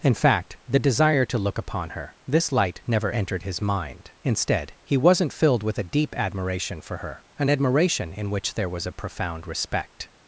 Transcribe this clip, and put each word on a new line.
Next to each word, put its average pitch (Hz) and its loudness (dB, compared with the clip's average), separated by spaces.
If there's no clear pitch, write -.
In 131 6
fact, - 2
the 123 2
desire 139 4
to 123 -4
look 101 0
upon 92 -6
her - -12
this 151 2
light 104 0
never 107 2
entered 95 -2
his 95 -4
mind. 95 -2
Instead, 107 0
he 139 0
wasn't 165 4
filled 127 2
with 107 0
a 107 -2
deep 143 -2
admiration 92 -2
for - -8
her - -10
an 139 0
admiration 135 2
in 101 -4
which - -2
there 98 -2
was 87 -4
a 87 -4
profound 85 -6
respect. - -6